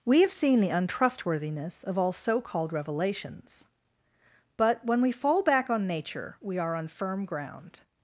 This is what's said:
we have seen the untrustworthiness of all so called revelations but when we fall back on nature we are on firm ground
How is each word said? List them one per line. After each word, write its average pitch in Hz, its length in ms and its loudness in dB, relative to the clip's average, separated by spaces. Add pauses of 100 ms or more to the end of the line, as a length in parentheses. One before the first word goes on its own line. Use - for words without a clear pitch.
we 277 180 6
have 381 100 4
seen 262 300 4
the 185 140 2
untrustworthiness 165 1080 -2
of 190 140 -4
all 185 140 2
so 226 300 -2
called 165 320 -4
revelations 151 920 -6 (920)
but 226 260 2
when 240 160 0
we 254 120 2
fall 302 320 2
back 269 280 2
on 214 160 0
nature 160 540 -6
we 190 180 -4
are 165 160 -2
on 160 140 -4
firm 190 380 -4
ground 147 560 -10 (220)